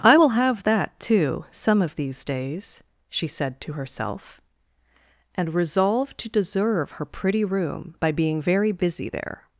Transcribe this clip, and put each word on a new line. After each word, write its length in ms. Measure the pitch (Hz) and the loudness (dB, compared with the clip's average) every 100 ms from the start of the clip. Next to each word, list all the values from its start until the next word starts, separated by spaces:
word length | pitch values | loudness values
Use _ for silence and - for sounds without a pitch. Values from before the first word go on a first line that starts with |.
"I 140 | 220 | 8
will 140 | 311 302 | 8 6
have 340 | 226 254 226 | 4 0 0
that, 340 | - 220 - _ | 2 2 0 _
too, 440 | - 220 143 - - | 2 2 2 -2 -8
some 300 | - - 214 | -2 2 4
of 160 | 170 - | 2 -2
these 260 | 139 131 | -6 -6
days," 600 | - 131 131 165 - - _ _ _ | -6 -4 -4 -8 -10 -16 _ _ _
she 180 | - 160 | -6 -6
said 320 | - 139 131 | -4 -6 -4
to 140 | - | -10
herself; 680 | 151 135 - 104 92 - - _ _ _ _ _ _ _ _ _ | -8 -10 -6 -6 -6 -12 -20 _ _ _ _ _ _ _ _ _
and 180 | - 165 | -4 -2
resolved 640 | 170 165 190 196 226 277 - | 0 0 2 2 2 -2 -8
to 100 | 226 | -2
deserve 760 | 214 185 - 214 202 147 - | -2 0 0 0 -2 -4 -8
her 20 | |
pretty 380 | 147 - 190 214 | -10 -2 -2 0
room 540 | 202 196 156 151 160 - | 0 -2 -2 -4 -10 -2
by 120 | 160 | -2
being 280 | 151 160 156 | 0 0 0
very 360 | 151 190 214 | 0 2 0
busy 340 | 185 180 - - | 0 -2 -2 -6
there. 380 | - - - _ | -6 -8 -12 _